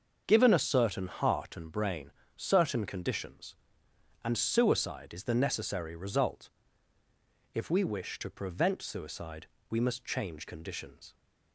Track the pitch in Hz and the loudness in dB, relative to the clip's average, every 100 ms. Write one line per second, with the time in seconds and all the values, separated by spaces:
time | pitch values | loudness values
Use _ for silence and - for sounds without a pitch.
0 | _ _ - 214 247 180 - 131 113 - | _ _ 4 8 8 6 4 4 4 0
1 | 92 - 135 80 - - 82 92 104 85 | -6 0 0 0 -4 -10 -6 -2 -2 -2
2 | 69 _ _ - - 190 165 127 104 92 | -8 _ _ -12 2 4 4 0 -2 -4
3 | 90 113 - - - - _ _ _ _ | -4 -4 -8 -14 -20 -20 _ _ _ _
4 | _ _ - - - - 233 - - 67 | _ _ -2 0 2 4 4 2 0 -8
5 | 71 90 - 120 131 - 107 95 80 82 | -12 -8 -2 2 2 -2 -4 -4 -4 -8
6 | 98 120 110 - - _ _ _ _ _ | -2 0 0 -2 -20 _ _ _ _ _
7 | _ _ _ _ _ - - 180 165 101 | _ _ _ _ _ -6 0 0 2 -2
8 | 90 - 98 - 95 87 180 190 - 98 | -6 -8 -10 -6 -6 0 0 0 -6 -8
9 | 76 - 82 80 - _ _ 113 123 - | -8 -8 -8 -10 -14 _ _ 0 0 -2
10 | - - 98 80 - 82 85 87 65 - | -6 -4 -4 -8 -10 -10 -8 -10 -12 -16
11 | - _ _ _ _ | -20 _ _ _ _